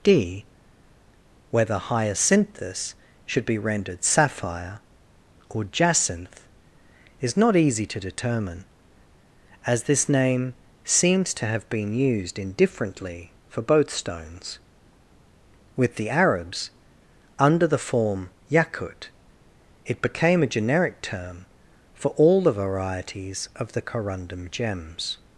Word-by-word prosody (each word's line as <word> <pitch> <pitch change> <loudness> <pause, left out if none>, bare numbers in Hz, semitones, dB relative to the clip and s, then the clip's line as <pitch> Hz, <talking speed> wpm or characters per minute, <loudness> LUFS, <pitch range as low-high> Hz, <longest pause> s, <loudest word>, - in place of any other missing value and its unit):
D. 100 - +3 1.0
Whether 115 -1 +2
hyacinthus 115 - +1 0.3
should - - -2
be 115 -2 -1
rendered 100 -4 -5
"sapphire" 90 +4 +1 0.7
or 110 - -5
"jacinth" 100 - +1 0.8
is 125 -2 -3
not 230 0 +5
easy 140 -11 +4
to 110 - -7
determine, 95 -2 -5 1.0
as 120 -2 +1
this 145 0 +3
name 130 -2 +2 0.3
seems 185 0 +4
to - - -4
have 110 -1 -4
been 105 -3 -3
used 115 -7 -1
indifferently 95 - -3
for - - -7
both 150 +4 +3
stones; 85 +2 -8 1.2
with 125 -2 0
the 110 -1 -4
Arabs, 130 - +1 0.7
under 165 +5 +5
the 150 -3 +2
form 105 -8 -2 0.2
yakut, 165 +2 -1 0.7
it - - -5
became 170 +1 +3
a 130 -6 +1
generic 140 +9 +1
term 90 0 -9 0.5
for 140 - -3
all 170 +6 +6
the 165 -5 +4
varieties 95 -1 -5
of - - -8
the - - -3
corundum 90 -5 -7
gems. 85 -5 -5
110 Hz, 110 wpm, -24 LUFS, 95-145 Hz, 1.2 s, all